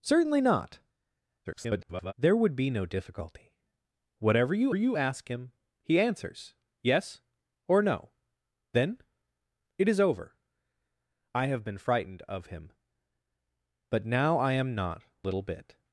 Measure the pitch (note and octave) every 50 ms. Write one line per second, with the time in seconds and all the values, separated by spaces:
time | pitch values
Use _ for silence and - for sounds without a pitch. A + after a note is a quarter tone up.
0 | - - C#4 E4+ E4+ D4+ D4 C#4+ C4 B3 F#3+ G#2 - - - - _ _ _ _
1 | _ _ _ _ _ _ _ _ _ - - - - A#2 G#2+ F2+ - _ - -
2 | F2 A2 - - B2+ E3 G3+ A#3 A3+ G3 C#3 B2 C3 C3+ B2 G#2 F#2 E2+ - F#2+
3 | - - - - E2 D#2+ _ - _ _ _ _ _ _ _ _ _ _ _ _
4 | _ _ _ _ A2 G#2+ A2 A#2 B2 C3 F#3 G#3+ B3+ C#4 G#3+ G3 A3 C4 A#3 D#3
5 | C#3 C3 C3+ - - - B2 A#2+ B2+ B2 _ _ _ _ _ _ _ - D#3+ F3
6 | G#3+ A#3+ G#3 - - - - - - - _ _ _ _ _ _ - A#2+ C3 F3
7 | - - - _ _ _ _ _ _ _ _ _ _ - F3+ G3+ G#3 G3 C3 E2+
8 | - _ _ _ _ _ _ _ _ _ _ _ _ _ - A#2+ B2+ F3 A#3+ -
9 | _ _ _ _ _ _ _ _ _ _ _ _ _ _ _ - F#3+ G#3 G#3+ F#3+
10 | G3+ F#3 B2+ - - - _ _ _ _ _ _ _ _ _ _ _ _ _ _
11 | _ _ _ _ _ _ - B2 C3 C#3 C3+ A#2+ G#2+ A2 G2+ G2 - - B2 A#2
12 | F2+ F#2+ F#2 F2 - - G2 F#2+ F2+ - F#2 D#2+ D#2+ D#2+ _ _ _ _ _ _
13 | _ _ _ _ _ _ _ _ _ _ _ _ _ _ _ _ _ _ - A2
14 | G#2 A2+ A#2+ B2+ C#3 D#3 E3+ C3+ C3 C3+ C3 C3 C3 C3 A#2 G#2 F#2 F2 E2 -
15 | _ _ _ _ - F#2+ F#2+ F#2+ F#2+ G2 E2+ - - - - _ _ _